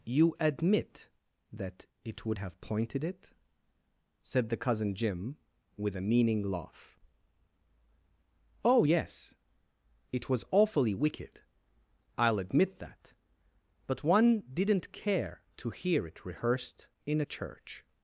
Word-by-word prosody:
"You 155 +7 +4
admit 165 +6 +1 0.4
that 95 -4 -8 0.2
it 115 -1 -9
would 110 -2 -2
have 95 -3 -9
pointed 115 +6 -3
it?" 180 +2 -7 0.9
said 125 -4 0
the 115 - -1
cousin 110 -5 0
Jim, 110 +5 -3 0.4
with 105 -2 -3
a 95 - -4
meaning 110 0 +3
laugh. 90 -5 -7 1.7
"Oh, 245 +1 +7
yes; 160 +2 +1 0.8
it 125 0 -4
was 125 -3 +1
awfully 185 - +5
wicked; 150 +8 -3 0.8
I'll 115 -3 +4
admit 95 - +2
that. - - -15 0.7
But 130 +2 -3
one 215 +6 +6
didn't 195 +2 +1
care 200 -4 -2
to 120 - -5
hear 175 - 0
it 80 - -15
rehearsed 120 +8 -3 0.2
in 150 +1 +1
a - - +2
church." - - -9
120 Hz, 120 wpm, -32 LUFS, 105-165 Hz, 1.7 s, Oh